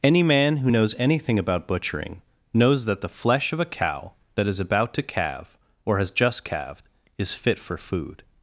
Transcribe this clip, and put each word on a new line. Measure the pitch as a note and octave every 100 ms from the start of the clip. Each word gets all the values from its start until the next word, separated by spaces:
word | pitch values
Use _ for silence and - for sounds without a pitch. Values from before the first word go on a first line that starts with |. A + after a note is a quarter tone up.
Any | C#3 F3
man | E3 C#3 C#3+ D3+
who | C3
knows | A#2 A2 -
anything | B2+ D#3+ - G#2+
about | F#2 F2+ -
butchering | F#2 - D2+ - F2+ _ _ _
knows | A2+ B2 C#3
that | A2 G2
the | G2
flesh | - A#2 C3 -
of | D#3+
a |
cow | E3 - E2 C#2+ - _ _
that | - G#2
is | F#2+
about | F2 G2+ A#2
to | -
calve, | - - D#2+ C2+ D#2 _ _ _
or | - G2+
has | F#2+
just | - B2 -
calved, | - D#2+ C2 D2 _ _ _ -
is | G2
fit | - B2 G#2
for | - E2+
food. | - F2+ C#2 D#2+ _ _